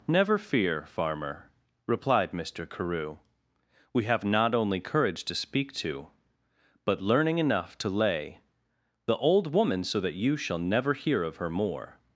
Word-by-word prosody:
Never 195 Hz, +6 st, +4 dB
fear, 95 Hz, -, 0 dB
farmer, 75 Hz, -2 st, -5 dB, 0.3 s
replied -, -, +2 dB
Mister -, -, -7 dB
Carew; 80 Hz, -4 st, -5 dB, 0.7 s
we 120 Hz, -4 st, +2 dB
have 115 Hz, -2 st, +1 dB
not 110 Hz, +3 st, +3 dB
only 100 Hz, -5 st, +1 dB
courage -, -, 0 dB
to -, -, -3 dB
speak 135 Hz, +1 st, -2 dB
to, 70 Hz, +1 st, -5 dB, 0.8 s
but -, -, +1 dB
learning 155 Hz, +11 st, +3 dB
enough 155 Hz, -5 st, 0 dB
to 105 Hz, -, -2 dB
lay, 100 Hz, -6 st, 0 dB, 0.7 s
the -, -, +2 dB
old 155 Hz, -, +3 dB
woman, 180 Hz, -, +3 dB
so 105 Hz, +4 st, 0 dB
that 95 Hz, -2 st, -3 dB
you 140 Hz, +11 st, +1 dB
shall 85 Hz, -, -3 dB
never 115 Hz, +12 st, +1 dB
hear 140 Hz, +1 st, 0 dB
of 80 Hz, -2 st, -4 dB
her 85 Hz, -2 st, -4 dB
more. 105 Hz, +5 st, -4 dB
105 Hz, 155 wpm, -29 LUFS, 85-145 Hz, 0.8 s, Never